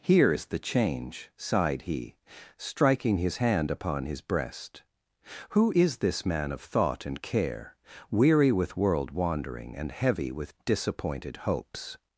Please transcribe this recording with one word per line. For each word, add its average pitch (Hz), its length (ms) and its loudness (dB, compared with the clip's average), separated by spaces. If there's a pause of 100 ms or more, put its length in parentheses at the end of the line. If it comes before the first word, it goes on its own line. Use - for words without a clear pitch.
"Here 156 300 6
is 73 140 -2
the - 140 -4
change," 67 760 -2
sighed 82 460 0
he, 67 340 -6 (420)
striking 131 600 2
his 87 200 0
hand 98 320 2
upon 76 360 -4
his 71 160 -6
breast. - 600 -6 (680)
"Who 220 260 4
is 170 220 4
this - 280 0
man 76 280 -2
of 65 80 -8
thought 80 440 -2
and 69 160 -6
care, 65 540 -4 (340)
weary 139 440 4
with 92 240 0
world 87 340 0
wandering 65 640 -4
and 71 160 -4
heavy 87 400 -2
with 71 220 -8 (120)
disappointed 80 720 -2
hopes? - 600 -6 (220)